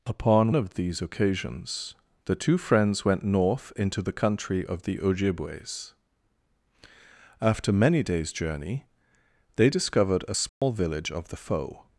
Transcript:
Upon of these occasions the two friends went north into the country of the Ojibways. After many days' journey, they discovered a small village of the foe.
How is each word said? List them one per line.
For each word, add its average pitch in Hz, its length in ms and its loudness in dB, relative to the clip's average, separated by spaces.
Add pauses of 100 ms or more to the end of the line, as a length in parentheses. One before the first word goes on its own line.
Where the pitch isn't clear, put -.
Upon 110 480 4
of 110 200 0
these 90 280 -2
occasions - 920 -4 (300)
the 95 120 0
two 170 200 2
friends 107 480 4
went 98 200 2
north 98 500 0
into 98 260 -2
the 95 120 -4
country 101 520 -2
of 87 180 -6
the 98 160 -4
Ojibways. 90 960 -2 (1500)
After 110 320 2
many 123 320 4
days' 85 260 -2
journey, 80 540 -6 (720)
they 117 120 6
discovered 101 600 0
a 104 80 -4
small - 380 -2
village 82 380 -4
of 80 200 -8
the - 80 -12
foe. - 480 -6 (120)